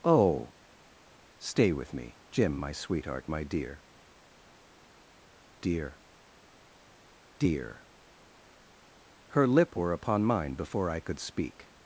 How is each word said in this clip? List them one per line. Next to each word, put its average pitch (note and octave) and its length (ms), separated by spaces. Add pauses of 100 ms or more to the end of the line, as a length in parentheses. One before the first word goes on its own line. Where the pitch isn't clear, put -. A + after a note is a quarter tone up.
Oh! F#2+ 520 (840)
stay G#2+ 340
with C2+ 220
me, A#1+ 260 (120)
Jim D#2+ 260
my C#2+ 160
sweetheart D2 560
my D#2 160
dear! C#2+ 400 (1800)
dear! E2 400 (1400)
dear!" C2+ 500 (1400)
Her C#3 180
lip D#3 280
were F2 160
upon G#2 320
mine F2+ 300
before F2 360
I D#2+ 100
could D2+ 200
speak. - 520 (140)